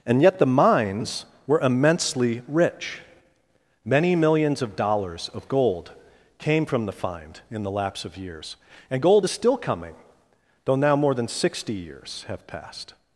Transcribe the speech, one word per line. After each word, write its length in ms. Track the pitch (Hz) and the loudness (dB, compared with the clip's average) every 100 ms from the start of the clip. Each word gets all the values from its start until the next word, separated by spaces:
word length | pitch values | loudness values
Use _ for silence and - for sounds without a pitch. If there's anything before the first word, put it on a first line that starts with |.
And 160 | - 123 | 2 4
yet 180 | 180 185 | 4 4
the 80 | 139 | 2
mines 760 | 127 196 180 104 98 - - - _ | 4 4 4 0 -4 -6 -8 -12 _
were 140 | - 151 | -2 2
immensely 800 | 139 123 147 175 - 131 123 117 - | 2 4 4 2 -2 0 -2 -2 -2
rich; 520 | 151 170 - - - - _ _ _ _ _ _ _ | 0 0 0 -12 -14 -18 _ _ _ _ _ _ _
many 300 | 110 135 175 | 0 2 4
millions 460 | 175 156 156 151 139 | 4 4 4 2 0
of 140 | 117 | -4
dollars 540 | 95 104 107 92 85 - | -2 0 0 -2 -8 -12
of 140 | 104 - | -12 -2
gold 440 | 135 123 87 - - - _ _ _ | 2 2 0 -8 -20 -20 _ _ _
came 260 | 151 156 | 0 0
from 220 | 151 127 104 | 2 -2 -2
the 40 | |
find 500 | - 95 85 78 - _ | -6 -8 -8 -16 -20 _
in 100 | 110 | -8
the 100 | 101 | -4
lapse 320 | 101 98 - | -2 -4 -6
of 140 | 98 85 | -14 -12
years, 380 | 92 80 - - _ - _ | -14 -14 -16 -18 _ -20 _
and 120 | 131 | 0
gold 260 | 170 208 | 4 4
is 80 | 190 | 2
still 260 | - 233 269 | 0 0 0
coming, 380 | - 95 82 80 - _ _ _ _ _ | -2 -4 -6 -16 -20 _ _ _ _ _
though 100 | - | -2
now 200 | 135 147 | 2 2
more 200 | 143 143 | 4 2
than 120 | 123 117 | 0 -4
sixty 460 | - 175 - - | -2 -2 -2 -8
years 520 | 101 82 67 - - - | -8 -10 -16 -16 -14 -12
have 180 | 95 - | -12 -12
passed. 460 | 82 76 - - _ _ | -14 -14 -18 -18 _ _